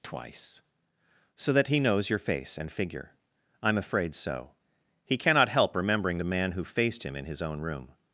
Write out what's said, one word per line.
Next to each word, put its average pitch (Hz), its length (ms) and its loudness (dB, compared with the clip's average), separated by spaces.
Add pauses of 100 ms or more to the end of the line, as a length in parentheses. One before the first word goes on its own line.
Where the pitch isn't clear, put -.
"Twice." - 580 -12 (720)
"So - 180 -2
that 135 140 6
he 147 120 2
knows 104 300 4
your 104 100 0
face 69 380 -2
and 78 140 -6
figure?" 85 440 -6 (460)
"I'm 107 160 2
afraid 92 380 -2
so. 64 360 -6 (520)
He - 140 0
cannot 147 320 4
help 107 280 2
remembering 92 420 2
the 87 60 -2
man 92 280 0
who 87 120 -4
faced - 400 -2
him 69 120 -6
in 69 100 -8
his 76 160 -6
own 78 180 -4
room." 71 340 -8 (200)